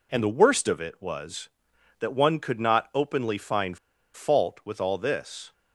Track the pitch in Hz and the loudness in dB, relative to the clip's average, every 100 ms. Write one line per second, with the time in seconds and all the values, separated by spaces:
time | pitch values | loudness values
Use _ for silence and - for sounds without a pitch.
0 | _ 127 104 120 233 269 107 82 82 - | _ -2 -2 6 4 6 -2 -2 -6 -10
1 | 92 73 76 90 - _ _ _ _ _ | -10 -8 -10 -14 -16 _ _ _ _ _
2 | 113 135 147 160 - 113 113 113 - 135 | -6 2 2 2 -4 -2 2 2 2 -2
3 | 143 143 117 104 - 104 95 90 _ _ | 0 -2 -2 -4 -2 -2 -2 -6 _ _
4 | _ - - 143 90 - - 107 95 95 | _ -10 2 2 2 -6 -12 -4 -2 -2
5 | 120 98 - - - _ _ | -2 -4 -8 -18 -18 _ _